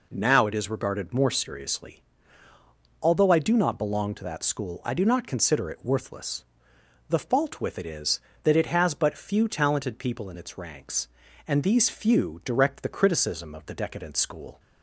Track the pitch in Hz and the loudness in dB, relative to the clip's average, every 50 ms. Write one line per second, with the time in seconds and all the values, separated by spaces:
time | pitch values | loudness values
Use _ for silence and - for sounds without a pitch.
0 | _ _ - 98 101 120 135 131 113 104 101 107 98 101 110 101 - 101 98 101 | _ _ -6 -2 2 4 6 6 4 4 0 -2 -4 -4 -4 -4 -2 -2 -2 -2
1 | 90 82 - 127 139 131 - - - - 73 69 69 67 - - - - - _ | -4 -4 0 2 2 2 0 -2 -6 -6 -10 -10 -6 -8 -8 -8 -8 -16 -20 _
2 | _ _ _ _ _ _ - - - - - - _ _ _ _ _ _ _ _ | _ _ _ _ _ _ -20 -20 -20 -20 -20 -20 _ _ _ _ _ _ _ _
3 | - 165 170 165 196 185 180 160 143 - 233 233 175 123 110 - 110 104 104 104 | 2 2 6 6 6 6 6 4 6 4 4 4 4 2 2 0 -2 0 0 0
4 | 104 101 101 - 98 87 80 - - - - - 104 90 87 - - 110 127 143 | 0 0 -4 -6 -6 -8 -6 -4 -4 -4 -4 -4 -4 -6 -6 -6 -4 -4 0 2
5 | 196 214 247 254 - - 139 113 - - - - 95 78 - - - 117 135 131 | 2 2 2 0 -2 -4 -2 -2 2 2 2 0 0 -6 -8 -8 -2 -2 -2 -2
6 | - - - - - - - - _ _ _ _ _ _ _ _ _ _ _ _ | -2 -8 -16 -12 -10 -10 -10 -10 _ _ _ _ _ _ _ _ _ _ _ _
7 | _ _ 165 151 - _ - 285 320 285 - - 113 92 - - 82 80 78 76 | _ _ -2 -2 0 _ 2 2 2 0 -4 -6 -6 -4 -4 -6 -8 -8 -10 -6
8 | 76 - - - _ _ _ _ _ 156 151 160 160 - 165 175 180 175 143 _ | -4 -4 -4 -6 _ _ _ _ _ 4 4 4 2 2 2 2 2 2 0 _
9 | 156 151 - - - - 196 208 226 214 - - 147 143 147 143 - 131 107 _ | 0 0 0 -4 -8 -2 0 0 0 0 0 0 2 2 2 0 -2 -4 -8 _
10 | - 123 117 - 104 95 87 87 85 - - - 87 82 73 71 - - - - | -6 -6 -4 -4 -8 -10 -10 -12 -14 -12 -12 -12 -12 -12 -12 -16 -14 -6 -6 -6
11 | - _ _ _ _ - - - - - 147 143 139 185 220 247 - - - - | -6 _ _ _ _ -20 -20 -18 -4 0 0 2 2 4 2 2 2 0 -2 -2
12 | - 214 247 160 101 82 76 90 _ - 120 123 135 139 - - - - - - | 2 4 4 4 2 0 -6 -8 _ -2 2 4 4 2 2 -4 -8 -8 0 2
13 | - 196 180 - - 107 87 - 85 78 73 - - - 85 - 107 - - 101 | 2 4 4 2 -2 -2 -4 -6 -8 -12 -12 -12 -12 -12 -6 -6 -6 -6 -6 -10
14 | - 78 73 - - - - 82 71 64 - _ _ _ _ _ | -12 -6 -4 -4 -4 -4 -6 -12 -12 -14 -14 _ _ _ _ _